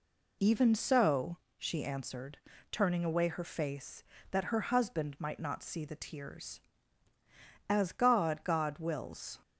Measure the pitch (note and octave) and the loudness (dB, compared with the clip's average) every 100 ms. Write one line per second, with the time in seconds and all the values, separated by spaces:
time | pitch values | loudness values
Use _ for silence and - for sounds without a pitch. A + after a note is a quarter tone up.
0 | _ _ _ _ G3+ A3 B3 A3 - C4 | _ _ _ _ 2 6 4 4 4 6
1 | F#3 C#3 C3+ F3 _ _ - D#3+ C3+ C#3 | 6 4 -2 -8 _ _ -6 -4 -4 -6
2 | - B2 C3+ D3 - - _ - F#3+ F3 | -6 -10 -10 -16 -20 -20 _ 0 2 2
3 | E3+ E3 E3+ - E3+ - D3 C#3 - - | 0 2 2 0 -6 -4 -4 -4 -10 -18
4 | _ - - F#3+ F#3 A3 - B3 G#3+ - | _ -20 -4 -4 0 -2 2 2 2 -2
5 | D3 C#3 D3+ - D3+ - - E3+ D3+ D3+ | -4 -6 -8 -6 -6 -6 -8 -8 -8 -10
6 | - D3 C#3+ - - - _ _ _ _ | -10 -10 -12 -12 -14 -16 _ _ _ _
7 | _ _ _ - - - - G#3 F#3 - | _ _ _ -20 -20 -20 -2 0 0 4
8 | B3 A#3 E3 D3+ - D#3+ D3+ D3 E3 C#3+ | 4 6 2 0 0 0 0 -2 -4 -4
9 | - - - - _ | -6 -12 -14 -16 _